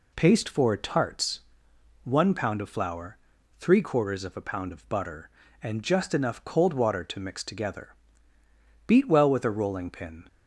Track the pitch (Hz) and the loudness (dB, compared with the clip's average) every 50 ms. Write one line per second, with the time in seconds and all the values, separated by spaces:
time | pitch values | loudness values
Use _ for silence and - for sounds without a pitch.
0 | _ _ _ - - 165 226 220 - - - - 131 113 104 98 - - - 170 | _ _ _ 4 4 6 6 4 2 -4 0 0 2 2 2 -2 -4 -2 0 0
1 | 127 85 - - - - - - _ - - _ _ _ _ _ _ - _ _ | 0 0 -4 -6 -6 -6 -6 -10 _ -20 -20 _ _ _ _ _ _ -20 _ _
2 | - 123 120 147 175 196 185 - 139 113 107 104 104 - - 113 98 87 85 85 | -6 0 2 4 4 4 2 0 -2 -2 -2 -4 -6 -6 -4 -4 -4 -4 -4 -8
3 | 85 92 - _ _ _ _ _ _ _ _ _ - - 180 220 170 - - 123 | -12 -14 -18 _ _ _ _ _ _ _ _ _ 4 4 4 4 4 0 -2 -2
4 | 107 98 98 92 95 90 - 98 - - - 98 92 92 87 85 - - 110 101 | -2 -2 -4 -6 -6 -10 -10 -10 -10 -8 -8 -6 -8 -8 -10 -12 -8 -4 -4 -4
5 | 92 87 78 76 - _ _ _ _ _ _ _ - 117 110 110 107 - 180 190 | -4 -6 -10 -14 -18 _ _ _ _ _ _ _ -8 -6 -6 -6 -2 0 0 0
6 | 180 - - 147 135 120 - - _ - - 160 170 190 151 131 120 110 101 92 | 0 0 -2 0 0 -2 -4 -8 _ -2 2 2 2 4 2 2 0 0 0 -2
7 | 85 - - 101 95 95 87 - - - 101 98 107 98 90 - - - - _ | -6 -8 -10 -10 -10 -10 -10 -10 -12 -12 -6 -6 -6 -6 -6 -8 -16 -18 -20 _
8 | _ _ _ _ _ _ _ _ _ _ _ _ _ _ _ _ _ - 208 262 | _ _ _ _ _ _ _ _ _ _ _ _ _ _ _ _ _ 4 4 4
9 | 277 254 160 151 147 143 135 123 - 117 101 107 104 101 98 92 90 87 - - | 6 6 4 6 6 4 2 2 0 -2 -2 0 -2 -2 -2 -4 -8 -10 -10 -10
10 | 92 80 80 82 - - _ _ _ | -12 -12 -12 -18 -20 -20 _ _ _